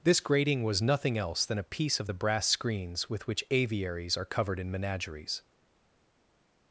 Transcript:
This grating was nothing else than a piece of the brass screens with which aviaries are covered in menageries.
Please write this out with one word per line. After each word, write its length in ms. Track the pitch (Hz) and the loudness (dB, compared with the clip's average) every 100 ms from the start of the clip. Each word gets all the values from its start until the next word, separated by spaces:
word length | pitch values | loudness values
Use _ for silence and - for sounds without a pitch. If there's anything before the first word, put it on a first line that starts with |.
This 160 | 165 180 | 4 4
grating 440 | - 143 143 135 | 4 4 4 2
was 180 | 110 95 | 2 2
nothing 340 | 117 143 139 | 4 4 2
else 300 | 113 90 82 | 0 -2 -2
than 140 | - 104 | -2 -2
a 100 | 95 | -4
piece 300 | - 151 - | -2 0 0
of 100 | 107 | -2
the 80 | |
brass 320 | 92 107 107 - | -2 0 2 0
screens 640 | - 120 104 87 87 - | 0 0 -2 -4 -6 -4
with 160 | 110 - | -4 -4
which 160 | 107 - | -6 0
aviaries 640 | 131 120 107 92 87 87 92 | 0 2 0 -2 -4 -4 -4
are 80 | |
covered 360 | 95 - 101 92 | -2 -2 0 -2
in 100 | 92 | -4
menageries. 720 | 95 98 95 90 76 78 - _ _ _ _ _ _ _ _ _ _ _ _ _ | -4 -2 -4 -6 -10 -10 -10 _ _ _ _ _ _ _ _ _ _ _ _ _